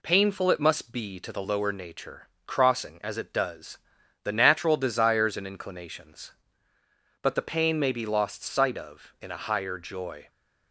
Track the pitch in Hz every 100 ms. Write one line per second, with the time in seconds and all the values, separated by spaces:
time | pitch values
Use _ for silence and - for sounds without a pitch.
0 | - 185 208 196 185 170 151 - - 120
1 | 104 95 - 101 98 104 101 98 87 -
2 | 85 71 - _ - - 127 123 80 85
3 | 107 107 98 110 92 82 - - _ _
4 | _ _ 104 107 131 156 165 147 131 110
5 | 113 113 110 104 98 95 101 90 87 -
6 | 80 - - _ _ _ _ _ _ _
7 | _ _ 139 - - 165 160 160 139 120
8 | 107 107 104 - - - 135 95 76 76
9 | - _ 95 87 - 104 95 92 85 95
10 | 90 76 - _ _ _ _